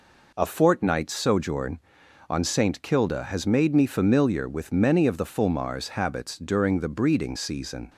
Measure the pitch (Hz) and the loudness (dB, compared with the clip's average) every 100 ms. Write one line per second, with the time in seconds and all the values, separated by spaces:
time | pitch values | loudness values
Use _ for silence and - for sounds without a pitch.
0 | _ _ _ - 85 - 160 180 95 82 | _ _ _ -4 -4 4 4 4 2 0
1 | 80 - 127 101 85 71 65 78 _ _ | -2 -2 2 2 0 -4 -4 -8 _ _
2 | - - - 82 85 - 104 - - 143 | -20 -20 -4 -2 0 2 0 0 -2 0
3 | 101 69 65 95 92 123 156 147 139 - | 0 -2 -6 -4 0 2 4 2 2 2
4 | 95 131 139 80 64 76 - 90 117 170 | 4 4 2 0 -4 -6 -2 2 4 4
5 | 143 85 - - 101 78 64 65 - - | 2 0 -6 0 0 0 -4 -6 -8 -4
6 | 92 65 - - 82 101 98 92 80 76 | -4 -4 -10 -14 -2 0 2 0 -2 -2
7 | 135 143 67 65 - 71 65 64 57 | 0 0 -2 -8 -6 -8 -8 -10 -12